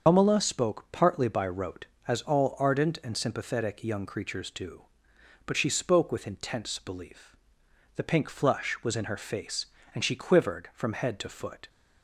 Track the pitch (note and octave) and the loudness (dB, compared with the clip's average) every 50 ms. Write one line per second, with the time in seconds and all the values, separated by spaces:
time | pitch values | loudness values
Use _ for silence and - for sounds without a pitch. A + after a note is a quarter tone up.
0 | _ E3 F3 F#3+ G3 G#3 G#3 G3+ - - - - B2 A2 G2+ - - _ - - | _ 8 8 8 6 6 4 2 0 -2 0 0 0 0 -2 -6 -14 _ 2 4
1 | E3+ F3 - - B2+ A2 - G#2 F#2+ F#2 F2+ F#2+ F#2 E2 - - - _ _ _ | 4 4 6 4 0 2 2 0 -2 0 -2 -4 -6 -6 -6 -12 -18 _ _ _
2 | _ - B2 A#2 - - D3+ C#3+ C#3 C3 - - C#3 C#3 C3+ C3+ D3+ E3 D#3+ - | _ -2 -2 -2 0 0 2 4 2 2 2 2 2 2 4 4 2 0 0 -4
3 | - A#2+ G#2+ - - A#2+ G#2 A2+ G#2 - C3+ A#2 A2+ G#2 - - - A2 G#2+ G2+ | -8 -8 -6 -4 -4 -4 -4 -6 -6 -4 -2 -2 -2 -2 -4 -4 -6 -4 -4 -4
4 | G2 - - A2 F#2+ - - F#2+ F2 - _ - F#2+ E2+ D#2 - - _ _ _ | -6 -6 -6 -6 -6 -6 -6 -8 -10 -10 _ -10 -10 -10 -10 -14 -20 _ _ _
5 | _ _ _ _ - - - _ _ - C3+ - - A#2+ - - - - F3+ F3 | _ _ _ _ -20 -20 -20 _ _ -4 -2 0 0 0 0 -2 2 4 4 4
6 | D#3 - B2 - - G#2+ G2 - - - - A#2 G2+ - - - _ - F#2 F2+ | 6 2 -4 -6 -4 -8 -10 -8 -8 -6 -6 -6 -6 -6 -8 -8 _ -10 -10 -10
7 | F2 D#2+ - - - - - _ _ _ _ _ _ _ _ _ _ _ _ - | -10 -14 -16 -20 -20 -20 -20 _ _ _ _ _ _ _ _ _ _ _ _ -8
8 | - - - D#3+ B2+ - - - - C3+ A#2 - - - - - - A#2+ G#2+ A2+ | -2 0 2 0 0 -2 -4 2 2 2 2 2 -2 -6 -6 -4 -4 -2 -2 -2
9 | G2+ - G#2 - - - - G2+ F#2 - - - - _ _ _ - - - A#2+ | -4 -4 -6 -8 -6 -6 -6 -6 -6 -6 -8 -8 -8 _ _ _ -20 -10 -6 -4
10 | - - B2+ - - - F#3+ E3+ B2+ G2+ E2+ E2+ E2+ - _ - - A#2 G2+ - | -2 -2 -2 -4 2 6 6 6 6 4 -6 -8 -12 -18 _ -4 -4 -4 -2 -2
11 | - B2+ G#2 G2 - G2 - - - G2 - - - - _ _ _ _ _ _ | -4 -4 -4 -6 -10 -12 -10 -10 -10 -10 -10 -12 -18 -20 _ _ _ _ _ _